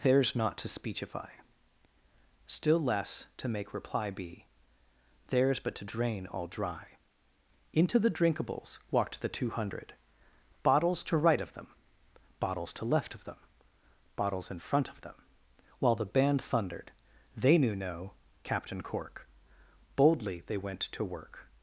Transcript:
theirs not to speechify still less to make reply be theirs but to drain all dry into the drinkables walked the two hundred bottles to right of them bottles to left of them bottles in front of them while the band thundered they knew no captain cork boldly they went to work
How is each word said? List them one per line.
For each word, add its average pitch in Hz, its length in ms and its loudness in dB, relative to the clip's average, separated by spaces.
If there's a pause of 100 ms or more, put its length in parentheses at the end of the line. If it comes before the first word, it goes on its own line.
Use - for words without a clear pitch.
theirs 131 320 6
not 113 240 2
to - 80 -4
speechify - 600 -6 (1160)
still 160 320 2
less 110 460 0 (120)
to - 100 -6
make 107 260 -4
reply 107 360 -4
be 92 380 -10 (800)
theirs 131 320 2
but - 160 -6
to - 100 -10
drain 110 440 -2
all 90 200 -6
dry 90 500 -6 (760)
into 180 260 4
the 214 100 4
drinkables 160 680 0 (120)
walked 117 300 0
the 110 80 -2
two 117 220 -4
hundred - 440 -8 (680)
bottles 160 420 2
to 165 120 0
right 151 240 4
of - 120 -8
them - 220 -16 (640)
bottles 90 360 -4
to - 100 -6
left 131 280 0
of - 120 -16
them - 140 -12 (760)
bottles 95 340 -2
in 87 100 -8
front 143 300 0
of - 120 -18
them - 140 -14 (640)
while 117 180 4
the 107 80 -2
band 139 360 2
thundered 95 520 -4 (420)
they 131 240 6
knew 117 160 2
no 92 380 -6 (320)
captain 98 360 -4
cork - 480 -8 (680)
boldly 123 500 4
they 107 100 -2
went 95 240 -4
to - 220 -6
work - 460 -8 (140)